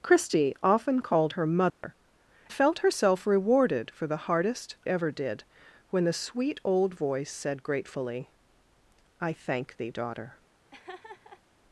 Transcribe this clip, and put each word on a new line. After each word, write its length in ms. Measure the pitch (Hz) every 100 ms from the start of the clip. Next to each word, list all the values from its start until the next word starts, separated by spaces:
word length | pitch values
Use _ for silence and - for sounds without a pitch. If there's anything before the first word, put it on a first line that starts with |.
Christie 520 | - 349 - 165 139 -
often 380 | 190 220 - 262
called 320 | - 170 156
her 140 | 185
"Mother," 520 | 160 170 180 _ - _ _ _ _ _ _
felt 300 | - 285 339
herself 480 | 381 - 202 185 214
rewarded 640 | 196 196 262 254 131 110
for 160 | - 151
the 180 | 151 -
hardest, 500 | 170 190 247 - - -
ever 240 | 180 165
did 320 | 135 131 107 - _ - - _
when 140 | 185
the 80 | 170
sweet 460 | 165 - 247 262 302
old 300 | - 185 190
voice 360 | 180 143 135 143
said 320 | - 147 139
gratefully, 680 | - 139 - 143 127 123 131 _ _ _ _ _ _ _ _ _
"I 120 | 170
thank 440 | 165 - 127 127 -
thee, 140 | 117
daughter." 480 | - 120 117 113 - _ _ _ - - 370 453 392 427 - _ _ _